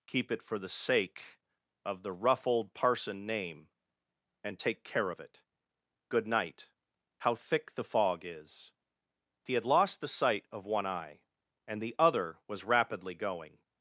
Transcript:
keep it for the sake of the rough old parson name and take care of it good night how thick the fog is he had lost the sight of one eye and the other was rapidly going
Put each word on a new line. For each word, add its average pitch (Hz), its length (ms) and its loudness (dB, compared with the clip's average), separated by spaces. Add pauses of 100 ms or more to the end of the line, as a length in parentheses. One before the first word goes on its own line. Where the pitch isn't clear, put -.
keep - 240 0
it 110 100 -2
for 107 180 -4
the 92 100 -8
sake - 680 -2 (460)
of 95 180 -6
the 101 80 -4
rough 113 340 2
old 117 280 0
parson 110 520 0
name 92 440 -6 (720)
and 101 160 -8
take - 260 -4
care 101 280 -2
of 87 100 -8
it - 220 -18 (680)
good 110 180 2
night 113 420 -2 (500)
how 120 140 2
thick - 380 -2
the 123 120 -6
fog 95 400 2
is 80 480 -16 (720)
he 127 120 -2
had 117 100 2
lost 165 340 4
the 147 80 -8
sight 120 440 2
of 101 160 -10
one 104 180 0
eye 82 360 -6 (440)
and 110 160 -6
the 113 160 -6
other 110 400 2 (100)
was 98 160 -8
rapidly 101 520 0
going 82 420 -8 (240)